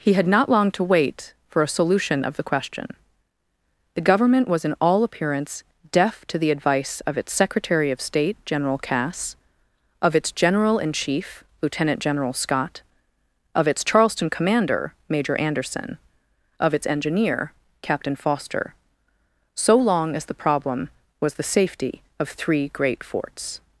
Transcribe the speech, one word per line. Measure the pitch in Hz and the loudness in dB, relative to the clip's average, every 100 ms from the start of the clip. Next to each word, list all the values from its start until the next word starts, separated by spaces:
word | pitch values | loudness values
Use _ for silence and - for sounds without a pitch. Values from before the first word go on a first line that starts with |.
He | 214 | 4
had | 190 180 | 4 4
not | 208 277 | 4 4
long | 226 202 | 4 2
to | - | 0
wait | 180 175 139 - - _ _ | 2 2 2 -4 -20 _ _
for | 165 | 0
a | 151 | 0
solution | - 170 190 - 143 | 2 2 2 0 -2
of | 135 | -2
the | 135 - | -6 -4
question. | 139 - - - - _ _ _ _ _ _ _ _ _ | -4 -4 -12 -12 -16 _ _ _ _ _ _ _ _ _
The | - | 0
Government | 160 196 247 254 247 | 4 6 4 4 2
was | 170 | 0
in | 156 - | 0 2
all | 170 196 | 2 4
appearance | 226 - 151 143 147 - _ _ _ | 0 -2 -4 -4 -6 -12 _ _ _
deaf | 175 208 - | 2 2 0
to | - 170 | -10 -2
the | 156 | 0
advice | 143 147 139 139 - | 0 0 0 -2 -8
of | - 139 | -4 -4
its | - | -4
Secretary | - 190 214 - 165 143 | -2 0 0 0 0 0
of | 127 | -2
State, | - 151 156 214 | -2 -2 -2 -4
General | - 151 139 135 | -4 -2 -2 -4
Cass, | - 131 135 - - - _ _ _ _ _ _ | -2 -2 -2 -6 -10 -12 _ _ _ _ _ _
of | 170 | 2
its | 156 - | 2 0
General | - 170 202 214 220 | 2 2 4 2 2
in | 160 | -2
Chief, | 151 - 139 - - _ _ | -4 -2 -4 -6 -18 _ _
Lieutenant | 147 - 156 - | -6 0 -2 0
General | 147 143 131 | -2 -2 -2
Scott, | 131 - 135 143 - _ _ _ _ _ _ _ | -4 -2 -2 -2 -10 _ _ _ _ _ _ _
of | - 151 | 0 2
its | 139 | 0
Charleston | - 220 226 - 160 | 2 4 4 2 -4
Commander, | - 170 233 185 104 - _ _ | -2 0 0 0 -2 -4 _ _
Major | 151 139 147 | -4 -2 -2
Anderson, | 151 143 131 - - - _ _ _ _ _ _ | -2 -2 -4 -8 -10 -14 _ _ _ _ _ _
of | 160 | 0
its | 147 - | 0 -2
engineer, | 147 147 180 214 123 156 _ _ _ | -2 0 0 0 -2 -6 _ _ _
Captain | - 147 143 | -4 -2 -2
Foster, | 139 151 143 - - - _ _ _ _ _ _ _ _ | -4 -2 -2 -4 -6 -6 _ _ _ _ _ _ _ _
so | - - | -2 4
long | 233 240 175 160 | 4 4 0 0
as | 165 | -4
the | - | -8
problem | - 160 143 143 127 165 _ _ _ | -4 0 0 0 -6 -8 _ _ _
was | 151 | -4
the | - | -4
safety | - 208 185 - 131 - _ _ | 0 2 0 -2 -8 -8 _ _
of | 147 | -8
three | - - 151 143 | -4 -2 -2 -2
great | - 139 113 | -2 -2 -2
forts. | - 104 - - - - _ _ | -6 -8 -8 -12 -14 -14 _ _